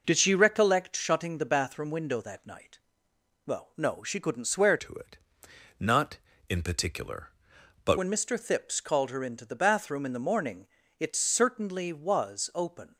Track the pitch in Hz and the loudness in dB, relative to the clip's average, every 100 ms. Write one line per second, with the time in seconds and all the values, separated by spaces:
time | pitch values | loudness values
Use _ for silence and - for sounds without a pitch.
0 | - 165 185 190 208 214 208 185 180 - | 2 2 4 6 6 6 4 4 0 -8
1 | - 160 170 160 139 143 131 - 151 160 | 0 0 0 -6 0 0 0 -6 -6 -4
2 | 156 120 104 95 107 92 _ - _ _ | -4 -4 -6 -14 -14 -18 _ -20 _ _
3 | _ _ _ _ - 101 - - 143 87 | _ _ _ _ -6 -6 -6 -4 -4 -2
4 | - 202 165 123 117 - 202 170 - - | -6 -4 -4 -4 -6 4 4 4 -2 -14
5 | - - _ _ - - - _ 98 123 | -16 -20 _ _ -20 -20 -20 _ 2 2
6 | 151 - _ _ _ 92 82 87 80 - | 2 -8 _ _ _ -2 -2 -2 -4 -6
7 | - 50 - _ _ - - _ - - | -10 -12 -14 _ _ -20 -20 _ 2 2
8 | 185 214 - 226 - 180 - - - 147 | 2 -2 -2 -6 -2 -2 -2 -8 0 0
9 | 135 135 131 117 113 120 190 214 - 143 | 0 -4 -6 -8 -12 0 2 2 -2 -6
10 | 139 123 139 220 143 90 - _ _ _ | -4 -4 -2 -2 -2 -10 -18 _ _ _
11 | 156 - - - 240 240 208 185 175 151 | -6 -2 -2 2 2 2 -6 -4 -6 -6
12 | 160 190 101 101 - 165 175 - 78 | 0 0 0 -6 -6 -4 -4 -6 -20